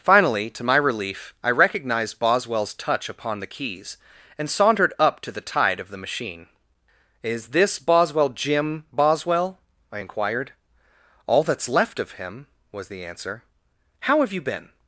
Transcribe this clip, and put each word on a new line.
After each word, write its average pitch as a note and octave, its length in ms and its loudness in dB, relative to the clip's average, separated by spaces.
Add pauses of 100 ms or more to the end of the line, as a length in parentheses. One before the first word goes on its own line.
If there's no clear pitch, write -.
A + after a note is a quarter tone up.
Finally, C3+ 460 6
to - 140 -12
my B2 120 4
relief, A2+ 680 -2
I A#2+ 80 2
recognized B2+ 640 0
Boswell's A#2 560 0
touch - 340 -4
upon G#2+ 320 -8
the G2 60 -8
keys G2+ 520 -12 (380)
and D3+ 140 -6
sauntered G3+ 480 4
up D3+ 240 4
to - 100 -10
the G2+ 100 -8
tide G2 380 0
of F#2 100 -12
the G2 80 -12
machine. F#2+ 500 -10 (760)
"Is A2+ 280 -6
this F3 280 2
Boswell D#3 520 2
Jim D3+ 640 -4
Boswell?" E3+ 680 0 (320)
I - 80 -8
inquired. G#2 560 -4 (760)
"All C3 160 4
that's D#3 240 -2
left E3+ 320 0
of G#2 140 -4
him," G2 340 -12 (240)
was G2 160 -10
the F#2 180 -12
answer. F#2 380 -10 (580)
"How D4 200 2
have A3+ 100 0
you F#3+ 100 -6
been?" G#2 280 -6 (180)